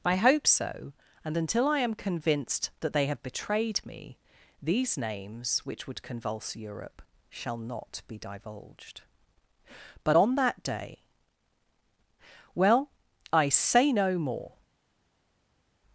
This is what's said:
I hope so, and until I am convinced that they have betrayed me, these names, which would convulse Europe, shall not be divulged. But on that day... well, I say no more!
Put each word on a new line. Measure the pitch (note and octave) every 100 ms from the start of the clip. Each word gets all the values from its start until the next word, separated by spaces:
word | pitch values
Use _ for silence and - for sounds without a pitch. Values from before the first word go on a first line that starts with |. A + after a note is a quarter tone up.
I | F3+
hope | F#3 A3+ D4+ -
so, | - - - C#3 - _ _
and | D#3+ D#3
until | D#3+ A3+ C#4
I | D4
am | B3
convinced | A3+ G3+ F3 D#3+ D3 - - - _
that | D3
they | D3+ C#3
have | C#3+
betrayed | C3 - - G#3+ A3+ G#3 -
me, | G#2+ - - _ _ _ _
these | C#3+ A3 B3+ -
names, | A2+ G2+ G2 A#2 - - C#3
which | - -
would | -
convulse | - A#2+ A2 A2 - A2+
Europe, | G#2+ G2+ G2+ - - _ _
shall | - B2+ A#2
not | A2+ A#2 - - -
be | G#2+
divulged. | G2 G2+ G#2+ G#2+ - - - - _ _ _ _ _ _ - - - -
But | -
on | D#3 G#3+
that | C4 B3+ -
day... | - G#2 G2+ - _ _ _ _ _ _ _ _ _ _ _ _ - - -
well, | E3+ F#3+ A#3+ D4 _ _ _ -
I | D#3+ C#3+
say | - - A#3+ D4
no | A3+ F#3+ F3+
more! | C#3+ A2 G2+ - _ _ _ _ _ _ _ _ _ _ _ _ _